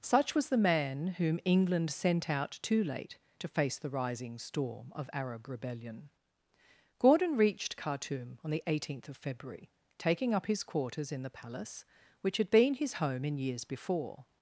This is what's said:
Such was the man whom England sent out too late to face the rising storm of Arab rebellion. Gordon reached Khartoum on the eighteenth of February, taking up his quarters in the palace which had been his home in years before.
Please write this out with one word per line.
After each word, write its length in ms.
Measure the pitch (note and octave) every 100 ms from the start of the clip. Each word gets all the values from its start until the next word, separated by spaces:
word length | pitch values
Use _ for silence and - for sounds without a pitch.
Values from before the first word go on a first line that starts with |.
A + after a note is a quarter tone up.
Such 340 | - B3 D4
was 140 | D#4 -
the 100 | B3
man 520 | G3 D#3+ C#3 C3+ F3
whom 320 | F3 E3 E3
England 480 | F#3 F#3 F#3 F3 E3
sent 380 | - F#3 E3+ -
out 280 | C#3+ C#3+ -
too 220 | - A3
late 360 | F3+ B2+ - - _ _
to 100 | -
face 280 | - C#3+ -
the 120 | C#3+
rising 500 | C3+ B2 A#2+ B2 A#2
storm 540 | - D#3 C3 A2 B2
of 160 | D3 C#3
Arab 360 | D3 C3 A#2 A2+
rebellion. 640 | B2 B2+ A#2+ A#2 A2+ C#3+ _ _ _ _ _ _ _ _ _
Gordon 360 | B3 D#4+ F4+ C4
reached 420 | G#3+ - - -
Khartoum 600 | D#3 C#3 - C3+ B2 B2
on 80 | D#3
the 100 | D#3 -
eighteenth 400 | D#3 - C3+ -
of 100 | C#3
February, 520 | C#3+ B2 C3+ F#2+ - _ _ -
taking 380 | E3 E3+ B3 G#3
up 100 | -
his 160 | G#3
quarters 500 | - D#3 B2+ - C#3+
in 120 | C3+
the 60 | C3
palace 540 | - A#2 A#2 A3 - - _ _ _
which 160 | F#3+ -
had 120 | G3+
been 260 | A3 C4 C4+
his 180 | -
home 320 | - D3 B2+ D3
in 120 | C#3+
years 260 | C3 A#2+
before. 640 | - C3 - F3 B2+ - - _